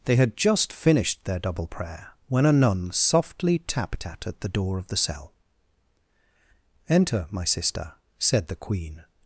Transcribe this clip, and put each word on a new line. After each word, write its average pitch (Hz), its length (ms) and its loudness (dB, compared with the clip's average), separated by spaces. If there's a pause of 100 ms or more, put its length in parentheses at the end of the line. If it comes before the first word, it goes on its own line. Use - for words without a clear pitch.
They 127 100 4
had 123 220 4
just - 360 2
finished - 520 2
their 92 140 -2
double 85 280 -4
prayer, 85 460 -12 (140)
when 131 180 2
a 151 80 6
nun 98 380 2
softly - 680 0
tapped - 480 -6
at 95 240 -8
at - 140 -8
the 104 80 -4
door 95 280 -2
of 92 120 -8
the 101 80 -4
cell. 73 360 -6 (1500)
"Enter, 135 440 2
my 90 140 -6
sister," - 480 -6 (260)
said 101 280 0
the 95 80 -6
queen. 80 500 -8 (200)